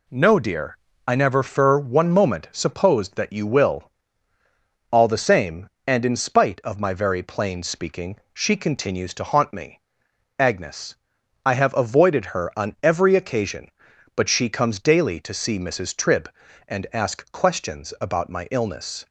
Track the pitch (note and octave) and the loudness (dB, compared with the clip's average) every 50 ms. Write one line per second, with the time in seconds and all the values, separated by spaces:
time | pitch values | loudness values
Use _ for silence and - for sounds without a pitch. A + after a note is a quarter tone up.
0 | _ _ - B2 D#3 G#3 A3 F3 G2+ G#2+ E2+ D#2 D2 - - _ _ _ _ _ | _ _ -2 2 4 4 4 4 2 -2 -4 -4 -6 -8 -12 _ _ _ _ _
1 | _ - B2 C3 C#3 C3+ B2 C3+ B2+ - - C#3+ C#3 C#3 C#3 C#3+ C#3+ B2 A#2 D#3 | _ -2 0 2 2 4 2 2 0 0 0 4 4 4 4 2 0 0 2 2
2 | E3 E3+ E3+ G3 G#3 C#3+ F#2+ D#2+ - - - - - D#3 - - - F#3+ D#3 A2 | 2 4 4 4 4 4 0 -4 -8 -12 -10 -4 -4 -4 0 2 4 4 4 2
3 | F#2+ - _ - G2+ - G2+ G#2 G#2 G#2 A#2 C#3+ C3+ F#2+ D2 C#2+ - _ _ _ | 0 -4 _ -6 -6 -4 -4 -6 -4 2 4 4 4 4 0 -4 -12 _ _ _
4 | _ _ _ _ _ _ _ _ _ _ _ _ _ _ _ _ _ _ - A#2 | _ _ _ _ _ _ _ _ _ _ _ _ _ _ _ _ _ _ 4 4
5 | A#2 A2 A2 G#2 - - G3+ E3 G#2+ E2+ D#2+ E2+ G2 - _ _ _ - C3 A#2+ | 4 4 2 -2 2 2 4 4 2 -2 -8 -12 -14 -18 _ _ _ -2 0 0
6 | A#2 B2 B2 A2+ - - _ A#3 G#3+ A#2+ F2+ - _ A#2+ G#2 G2 G#2 G2 F#2+ F2+ | 2 0 -2 -2 -4 0 _ 2 2 2 -2 -8 _ -10 -6 -4 -4 -4 -2 -2
7 | G#2 G2 F#2 F2+ F2 - - - G#2+ G2 F#2 F2 F2 - - _ F2 D#2+ - - | -2 0 0 -2 -6 -6 -6 -4 -4 -4 -4 -6 -8 -10 -8 _ -10 -10 -8 -8
8 | F2 F2+ G2 _ _ _ _ - - - G#3+ - - F3 C#3 - - G#2 F#2 F#2 | -10 -10 -10 _ _ _ _ -6 -2 -2 -2 -2 -2 -4 -4 -4 -4 -6 -6 -6
9 | F2+ F2+ - - - - - D3 C#3+ - - F2+ D#2+ B1+ - _ _ _ _ _ | -6 -8 -8 -10 -6 0 0 0 0 0 -6 -14 -14 -16 -18 _ _ _ _ _
10 | _ _ _ _ _ _ _ - C3+ B2+ A2 F2+ E2 C#2+ - - - - - _ | _ _ _ _ _ _ _ 2 2 2 2 -2 -10 -14 -14 -14 -16 -16 -18 _
11 | _ _ _ _ _ _ _ _ _ C3+ B2+ C3 C#3 C3 - - B2+ A2 A2 C#3+ | _ _ _ _ _ _ _ _ _ 0 2 2 2 2 2 0 -2 2 4 6
12 | F3 F#3 D3+ B2+ - - - F#2 E2+ - - G#2+ G#2 G#2+ G#2 _ - D#3+ E3 E3 | 6 6 4 0 -4 -4 -6 -6 -6 -4 -4 -4 -4 -4 -6 _ 0 0 2 4
13 | F#3+ F#3+ F#3+ F#3 F#3 - - A2 G#2 F#2+ - C#2 - _ _ _ _ _ _ _ | 4 4 4 2 0 -2 -4 -2 -2 -2 -6 -12 -14 _ _ _ _ _ _ _
14 | _ _ _ - G#2+ - - - B2+ A2 - - B2 A#2 G#2+ G2 _ D3+ D#3 F3 | _ _ _ -2 0 0 0 0 0 -2 0 0 0 0 0 0 _ 4 4 4
15 | D#3+ G#2+ E2+ E2 _ - G2 - - - A2 F#2+ F2+ E2+ - - F#2 E2+ - - | 2 -2 -4 -6 _ -10 -10 -6 -4 -4 -4 -4 -4 -6 -8 -8 -8 -8 -8 -4
16 | - F3 C3+ F2 D#2 - _ _ _ - - _ _ _ G#2 G2+ G2 - - A2+ | 0 0 0 0 0 -8 _ _ _ -20 -20 _ _ _ -8 -8 -8 -6 -4 -4
17 | G#2 F#2+ - - - _ - - - F#3 E3 - - - D#2 D2 D2 - - _ | -4 -4 -6 -10 -16 _ -4 0 0 0 0 -2 -8 -10 -10 -10 -12 -16 -10 _
18 | - F#2+ F#2 F2 F2 - F2 F2 F2 - - B2+ A#2 G#2 D2+ A#1+ - - - - | -6 -4 -4 -4 -4 -6 -8 -12 -10 -6 -4 -4 -4 -4 -6 -10 -12 -12 -12 -14
19 | - _ | -14 _